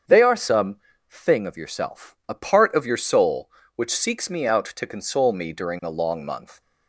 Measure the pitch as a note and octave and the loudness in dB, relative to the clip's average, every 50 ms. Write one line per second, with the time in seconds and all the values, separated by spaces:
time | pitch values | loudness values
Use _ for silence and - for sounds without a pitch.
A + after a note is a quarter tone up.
0 | _ - F3 G#3+ A#3+ B3 A#3+ - - - A2+ G#2+ G2 F#2+ G2+ _ _ _ _ _ | _ 6 6 6 8 6 2 0 0 0 2 2 2 0 -6 _ _ _ _ _
1 | _ _ - - - - D#3+ A#2 G2+ F2+ - E2 D#2 - - - - - - - | _ _ -20 -6 2 2 2 2 0 -8 -10 -10 -12 -12 -6 -6 -6 -8 -8 -16
2 | - - _ _ _ - - _ - - - G3+ A3 G3+ - D#3 C3 A#2+ A#2+ - | -20 -20 _ _ _ -12 -12 _ -4 2 4 4 4 4 2 -2 0 0 -2 -2
3 | - - - A2+ F#2+ E2 C#2 B1+ - _ _ _ _ _ _ - A#2+ - - - | 0 2 4 4 4 4 0 -4 -8 _ _ _ _ _ _ -6 -4 -2 -2 -2
4 | - A3+ A#3+ - - - F3+ E3+ C#3 A2 A2+ G#2+ G2 - - - B2+ - - G2+ | 0 -2 -2 -4 -6 -6 -6 -4 0 0 0 0 0 -4 -8 -10 -10 -10 -8 -10
5 | - - - C#3+ C3 B2 G#2 F#2 E2+ E2 D#2 - F#2+ E2+ F2 F2 F2 E2 D#2+ D#2+ | -10 -4 0 2 2 2 2 0 -6 -8 -6 -6 -6 -6 -6 -6 -8 -8 -4 -4
6 | E2 E2 E2+ D#2+ D2 C#2+ C#2 - - - - _ _ _ _ _ _ | -2 -2 -2 -6 -6 -8 -8 -10 -10 -18 -20 _ _ _ _ _ _